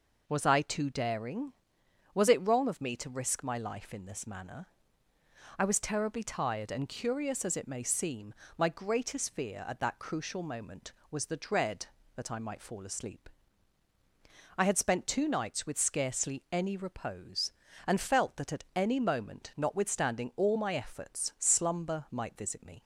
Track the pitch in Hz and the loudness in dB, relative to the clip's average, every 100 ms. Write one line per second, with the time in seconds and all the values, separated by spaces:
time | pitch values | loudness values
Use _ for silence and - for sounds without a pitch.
0 | _ _ _ 147 151 139 147 - 143 131 | _ _ _ 4 8 6 6 0 0 0
1 | 117 113 113 196 285 _ _ _ _ _ | 0 0 -4 -6 -6 _ _ _ _ _
2 | _ 185 208 160 190 233 269 175 135 120 | _ 4 8 8 6 4 4 0 -4 -4
3 | 139 127 123 - 131 120 107 98 - 107 | -6 -4 -2 -2 -2 -2 -2 -6 -8 -12
4 | 92 95 - 95 92 123 185 _ _ _ | -10 -10 -8 -10 -10 -12 -14 _ _ _
5 | _ _ _ - - - 196 208 - 214 | _ _ _ -20 -16 0 2 2 2 0
6 | 214 233 - - 139 110 107 - 139 - | 0 -2 -6 0 0 0 -2 -4 -4 -2
7 | 240 269 285 254 190 151 - 127 120 - | 0 0 0 -2 -2 -2 -4 -4 0 0
8 | 175 117 104 - - - 170 - 190 233 | 0 -4 -10 -16 -18 0 0 2 0 0
9 | 254 277 - - 120 98 95 127 120 - | 0 -4 -4 -4 -6 -6 -8 -2 -2 -2
10 | - 160 - 185 170 117 92 95 - - | -6 -4 -4 -6 -6 -8 -8 -12 -14 -18
11 | _ 151 - 160 - 202 117 101 - _ | _ -6 -4 -6 0 2 2 -2 -12 _
12 | _ - 120 113 113 104 - 104 95 - | _ -12 -6 -4 -4 -8 -10 -10 -8 -6
13 | 107 82 - - _ _ _ _ _ _ | -8 -10 -20 -20 _ _ _ _ _ _
14 | _ _ _ - - - 190 190 - 180 | _ _ _ -20 -12 2 4 4 4 2
15 | - - 311 185 110 - - 143 - 156 | 2 0 2 2 0 -4 -4 0 0 2
16 | 131 - - 135 _ 175 190 190 190 - | 0 0 -2 -4 _ 0 0 -2 -6 -6
17 | 123 90 85 - - _ - - - 185 | -8 -8 -6 -2 -2 _ -20 -8 0 2
18 | - 262 196 - 147 151 - 185 202 269 | 4 4 4 -2 -4 -6 -2 0 2 4
19 | 220 131 104 101 - - 147 190 202 - | 2 0 -2 -12 -12 -2 0 2 0 2
20 | 143 117 123 - 202 220 208 160 - - | 2 2 -4 2 4 4 2 -2 -4 -10
21 | - - - - - - 170 170 165 156 | -10 -6 -6 0 4 4 4 0 -2 -4
22 | 147 123 113 - 107 - - - | -4 -4 -4 -6 -8 -8 -14 -18